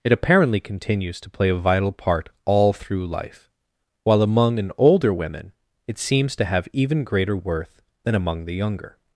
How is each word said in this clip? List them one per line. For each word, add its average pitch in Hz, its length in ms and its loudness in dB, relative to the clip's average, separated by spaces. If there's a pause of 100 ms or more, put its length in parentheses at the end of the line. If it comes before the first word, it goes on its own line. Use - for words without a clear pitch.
It 117 80 2
apparently 139 480 2
continues 95 600 -4
to - 80 -18
play 95 200 0
a 92 60 2
vital 92 360 0
part 85 380 -2 (160)
all 101 280 4
through 95 320 -6
life, - 460 -10 (520)
while 107 180 4
among 117 360 2
an 98 200 -4
older 143 360 4
women 80 400 -8 (340)
it 113 120 -8
seems 135 380 0
to - 80 0
have 90 280 -2
even 135 300 0
greater 101 340 -2
worth 87 440 -6 (220)
than 117 120 -2
among 82 300 -2
the 87 100 -8
younger. 101 420 -6 (180)